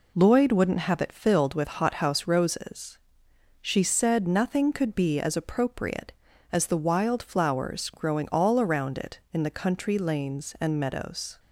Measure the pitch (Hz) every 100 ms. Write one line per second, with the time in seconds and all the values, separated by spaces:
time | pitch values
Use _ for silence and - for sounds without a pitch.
0 | _ 170 190 262 277 202 185 185 165 170
1 | - - 220 185 135 156 143 - 165 -
2 | 151 143 - 170 170 - - - - -
3 | _ _ _ _ _ _ - 202 180 -
4 | 233 233 180 185 247 285 285 - 247 196
5 | 175 147 156 160 - - 247 - - -
6 | - _ _ _ _ 175 - 170 160 170
7 | 220 240 - 185 160 131 - - - -
8 | 160 151 147 160 196 240 208 151 135 131
9 | - - _ 165 151 - 190 185 - 202
10 | 170 151 139 139 - - 160 151 135 -
11 | - - - - _